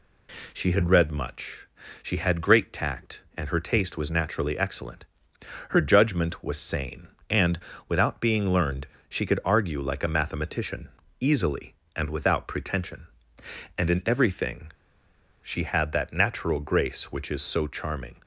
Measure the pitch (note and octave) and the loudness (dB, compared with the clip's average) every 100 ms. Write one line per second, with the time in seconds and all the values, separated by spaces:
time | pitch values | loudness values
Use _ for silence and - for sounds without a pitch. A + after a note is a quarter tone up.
0 | _ _ - - - - F#2 F#2 F2 F2+ | _ _ -20 -16 -12 -2 2 2 6 6
1 | D#2+ D2+ B1 - - - - _ - - | 6 0 -4 -8 -12 -12 -18 _ -20 -14
2 | - E2+ F2+ E2+ E2 A2+ - - D2+ B1+ | -6 -2 0 0 6 4 4 -6 -4 -4
3 | - - _ - D2+ E2+ - A2 F2+ - | -10 -16 _ -8 -2 -2 2 0 0 -4
4 | D2+ E2 D#2 - D2+ - G2 - A#1+ - | -2 -2 -2 -2 -2 -2 -2 -4 -8 -12
5 | - _ _ _ - - - F2+ D2+ G2+ | -20 _ _ _ -16 -14 2 2 6 6
6 | A2+ F2+ E2 - - D2 - D2 C2 - | 6 2 0 -2 -2 0 0 -2 -6 -12
7 | F2+ _ - G#2+ F2 E2 - - - E2+ | -18 _ -2 2 2 0 -6 -18 -2 2
8 | A#2+ - A#2 A2 G2+ F2+ D2 C#2 - - | 2 2 0 2 4 2 2 -2 -8 -14
9 | _ - G2+ F#2+ - G#2+ F#2+ C#2+ C2+ C#2 | _ -4 0 0 4 2 2 -2 -2 -2
10 | D#2+ D#2 D#2 D#2 D2+ - - - C2+ _ | 0 0 0 -2 -4 -4 -6 -8 -12 _
11 | _ _ C3+ C#3+ E2+ C2+ - _ _ - | _ _ 2 2 2 -2 -10 _ _ -6
12 | D2+ D#2 F#2 E2+ - - - F#2+ F2+ - | -4 0 2 0 -2 -8 -4 -4 -4 -12
13 | - _ _ - - - - - E2+ F2 | -16 _ _ -20 -16 -14 -12 -2 2 2
14 | A2+ B2 A2+ - B1+ A1+ D#2+ - _ _ | 2 2 2 0 -6 -6 -16 -20 _ _
15 | _ _ _ _ - - D#2+ E2 D2+ D2+ | _ _ _ _ -8 -4 0 0 0 -2
16 | C2+ E2 G#2 - E2+ D2+ D2 F2 C#2 - | -2 0 -2 0 0 0 2 2 2 -2
17 | - C#2+ - D2 - E2 D2+ - D#2 D2+ | -6 -6 -4 -4 0 0 -2 -4 -6 -6
18 | A#1 - | -8 -14